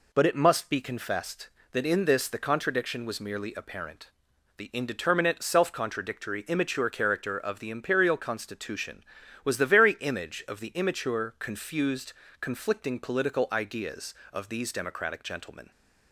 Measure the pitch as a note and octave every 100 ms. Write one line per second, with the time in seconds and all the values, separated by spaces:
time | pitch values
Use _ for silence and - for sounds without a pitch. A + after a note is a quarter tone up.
0 | _ - C#3+ C#3 D#3+ D#3+ - C#3+ - B2
1 | - F#2+ - - - _ _ B2+ D3 F3+
2 | F3 C3+ - A2+ - D3+ D3+ B2+ - B2+
3 | A#2 G2+ G#2 G#2 G#2 - - F#2+ D#2+ D#2
4 | - _ _ _ _ - G#2 A#2+ B2 A2
5 | - F3 E3+ - - E3+ E3+ - A2 -
6 | G2 - - G2+ B2+ F3 E3+ - A#2 -
7 | G#2+ G2+ G2+ G2 - G2 A2 A#2 A2+ F#3+
8 | F3+ D#3 - A2+ - G2 - G2+ - A1+
9 | - - - - C#3 A#2 C3 G#3 A3+ -
10 | C#3+ A2+ E2 - - G#2 A2 E3+ F#3 -
11 | C3 A#2 A2+ _ - G#2 - D#3 C#3 C3
12 | - - - - - A#2+ - G#3 C3+ B2
13 | - B2+ C3+ C3 - A2+ G#2 A#2 F2+ -
14 | - - - - G2+ A2+ A#2+ - F2+ -
15 | E2 E2 - E2+ - D2 - _ _ _
16 | _